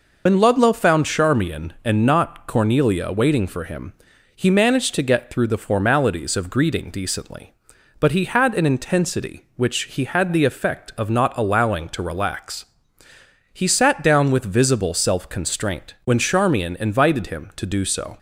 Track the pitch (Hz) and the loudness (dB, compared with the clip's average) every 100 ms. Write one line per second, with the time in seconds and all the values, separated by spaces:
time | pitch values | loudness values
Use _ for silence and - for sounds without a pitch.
0 | _ _ - 190 226 247 233 220 180 160 | _ _ 0 4 4 6 2 4 2 2
1 | 143 - 156 131 87 76 82 - 120 107 | 0 0 2 2 0 -6 -10 -6 0 2
2 | 117 160 - - - 120 107 127 127 90 | 4 2 0 -8 -4 0 2 2 2 0
3 | 85 98 135 143 92 87 82 76 69 _ | -2 0 0 0 -2 -6 -10 -12 -12 _
4 | _ _ _ _ 185 196 226 262 - - | _ _ _ _ 2 4 4 2 0 -4
5 | 131 120 - - 113 110 - 101 107 143 | 0 0 0 -2 0 -2 -2 0 2 2
6 | 127 85 71 104 87 120 160 92 82 98 | 0 -2 -6 -6 -4 0 0 -2 -6 -8
7 | 92 - - 50 - _ _ _ _ _ | -8 -8 -10 -20 -20 _ _ _ _ _
8 | 147 165 175 240 262 208 156 131 - 180 | 0 0 0 2 2 2 0 0 0 -2
9 | 175 - - - _ - 123 - - - | 0 -4 -8 -14 _ -4 -2 -2 -6 -6
10 | 127 175 190 165 135 - 180 - - - | -2 0 0 2 2 0 -6 -6 -12 -8
11 | 107 117 131 - 101 104 117 90 82 - | -2 0 0 0 0 2 0 -2 -6 -8
12 | 85 85 98 69 - - - _ _ _ | -8 -4 -4 -6 -12 -14 -16 _ _ _
13 | - - _ _ _ - 185 - 262 277 | -20 -20 _ _ _ -6 -2 2 2 2
14 | 160 147 139 131 104 104 131 123 90 80 | 2 4 4 0 0 0 2 0 -2 -2
15 | - 92 - 98 82 - 104 85 - - | -2 -2 -4 -8 -6 -6 -6 -8 -12 -8
16 | - 120 - 185 202 123 85 90 107 104 | 0 0 2 2 2 0 -2 -4 -2 2
17 | 151 120 95 78 76 - 95 98 92 - | 2 0 -4 -10 -12 -10 -4 -2 -2 -4
18 | - - | -8 -12